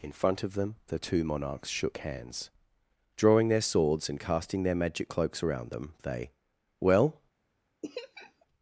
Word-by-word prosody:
In 75 - -11
front 95 +6 0
of 100 -1 -5
them 100 +2 -2
the - - -3
two 85 - 0
monarchs 70 -4 -5
shook - - -2
hands. - - -8 0.7
Drawing 110 +1 +7
their 110 0 +4
swords 80 -6 +2
and 70 -1 -6
casting 90 +2 -2
their 90 -1 +1
Magic 85 -2 -2
Cloaks - - -2
around 65 -8 -2
them, 75 - -9
they" 60 -1 -6 0.5
"Well?" 145 +12 +5
85 Hz, 145 wpm, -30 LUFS, 75-100 Hz, 0.7 s, Drawing